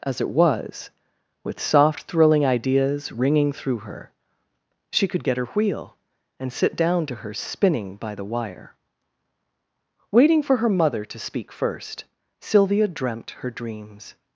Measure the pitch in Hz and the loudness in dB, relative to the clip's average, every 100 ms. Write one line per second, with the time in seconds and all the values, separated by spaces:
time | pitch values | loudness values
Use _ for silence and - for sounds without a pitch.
0 | 139 127 120 123 170 110 - - - _ | -6 -4 -2 4 2 2 -6 -12 -18 _
1 | _ _ _ _ - 147 - 147 151 156 | _ _ _ _ -10 -8 2 4 4 2
2 | - 165 156 151 139 123 131 135 135 143 | -6 4 6 6 2 2 2 2 2 -2
3 | - 110 131 151 147 139 139 117 101 - | -8 -2 2 2 2 -2 -4 -4 -6 -14
4 | - _ _ _ _ _ _ _ _ - | -16 _ _ _ _ _ _ _ _ -2
5 | 196 165 131 123 123 208 220 110 82 _ | 0 0 -2 -2 -2 0 0 -2 -8 _
6 | _ _ _ _ 131 - 185 - 170 180 | _ _ _ _ -8 0 -2 2 0 2
7 | 151 123 107 104 - - 190 135 98 98 | -2 -6 -8 -10 -12 0 2 2 -4 -8
8 | 110 104 101 117 110 - - _ _ _ | -8 -8 -6 -4 -6 -10 -18 _ _ _
9 | _ _ _ _ _ _ _ _ _ _ | _ _ _ _ _ _ _ _ _ _
10 | _ 220 302 320 285 247 226 185 156 120 | _ 6 6 4 2 2 2 2 2 0
11 | 107 113 - 123 - - 110 82 - - | -8 -10 -8 -8 -8 -4 -4 -4 -12 -16
12 | - _ _ _ - 202 196 202 208 156 | -18 _ _ _ 2 2 4 2 0 -2
13 | 127 113 - - 127 113 120 107 107 107 | -4 -4 -12 -8 -8 -6 -8 -8 -12 -16
14 | - - _ | -20 -20 _